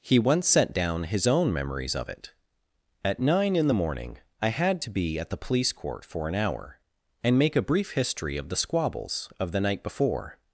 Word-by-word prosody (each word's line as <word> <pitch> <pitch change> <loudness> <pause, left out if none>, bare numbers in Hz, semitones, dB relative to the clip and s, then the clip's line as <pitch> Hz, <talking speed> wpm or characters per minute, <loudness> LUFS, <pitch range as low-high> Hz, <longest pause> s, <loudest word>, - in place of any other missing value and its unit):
He 125 - +5
once 145 +10 +3
set - - +6
down 85 -2 -1
his 100 +6 0
own 160 +6 +4
memories 70 -2 -3
of - - -5
it: - - -12 0.7
At 100 0 0
nine 185 +9 +3
in 160 -3 +3
the 135 - +4
morning 75 - -2 0.2
I 110 - +2
had 175 +9 0
to 125 - -5
be 85 -5 -2
at 85 - -7
the - - -4
police 125 0 +1
court - - -9
for 80 -1 -6
an 80 - -4
hour 105 0 -3 0.4
and 125 +2 +5
make 150 +2 +3
a - - +5
brief 190 +7 0
history 80 - -2
of 70 - -8
the - - -4
squabbles - - -1
of 95 -2 -3
the 100 - 0
night 100 -1 0
before. - - -3
110 Hz, 210 wpm, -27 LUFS, -, 0.7 s, set